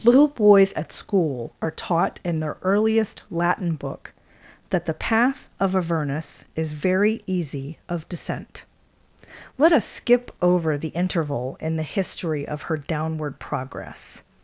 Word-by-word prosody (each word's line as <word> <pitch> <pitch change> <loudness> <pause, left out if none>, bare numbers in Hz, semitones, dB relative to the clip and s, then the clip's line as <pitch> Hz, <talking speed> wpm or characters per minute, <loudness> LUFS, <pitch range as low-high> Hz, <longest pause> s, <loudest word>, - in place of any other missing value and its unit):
Little 265 +6 +8
boys 205 -7 +7
at 160 - -5
school 155 - -1
are 160 - -2
taught 170 +1 0
in 170 -2 -1
their 155 -1 -4
earliest 220 +3 +2
Latin 175 +1 0
book 155 - -8 0.6
that 175 -2 0
the 160 - -1
path 235 +10 +1
of 190 -1 +1
Avernus 160 -4 -2
is 160 -1 -1
very 190 +8 +1
easy 150 -5 -3
of 170 -2 -4
descent. 175 - -3 0.9
Let 325 +4 +6
us 265 - +5
skip 245 0 +3
over 175 -4 +3
the 160 - -4
interval 150 -7 -2
in 160 0 -2
the 155 - -2
history 160 -4 -2
of 150 0 -6
her 160 -2 -2
downward 155 -1 -4
progress. 130 +1 -6
170 Hz, 140 wpm, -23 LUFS, 155-195 Hz, 0.9 s, Little